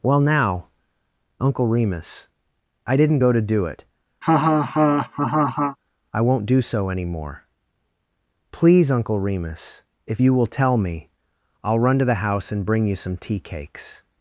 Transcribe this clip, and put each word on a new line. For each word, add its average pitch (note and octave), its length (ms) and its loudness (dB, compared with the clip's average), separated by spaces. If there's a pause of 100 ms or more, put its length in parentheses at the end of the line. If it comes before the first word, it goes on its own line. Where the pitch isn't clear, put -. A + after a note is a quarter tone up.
"Well, C#3 160 2
now, C#3 480 0 (720)
Uncle B2+ 280 0
Remus, A2 600 -2 (600)
I C3 100 0
didn't D3+ 220 2
go B2 160 4
to A#2 80 2
do G#2+ 240 0
it. - 200 -10 (2250)
I G#2+ 80 -2
won't A#2+ 260 0
do B2+ 140 4
so G2+ 280 -2
any F#2 160 -4
more. D#2 400 -8 (1080)
Please, E3+ 400 4
Uncle A2 280 0
Remus, F#2 640 -4 (240)
if A2+ 160 -2
you C3 140 4
will B2 120 2
tell C3 300 0
me, F2 340 -4 (540)
I'll A2 140 0
run B2+ 200 2
to C3+ 60 2
the A#2+ 120 2
house G2+ 360 -2
and G2+ 140 -4
bring A2 200 0
you G2+ 100 0
some F#2 200 -6
tea G2+ 240 -6
cakes." - 640 -14 (180)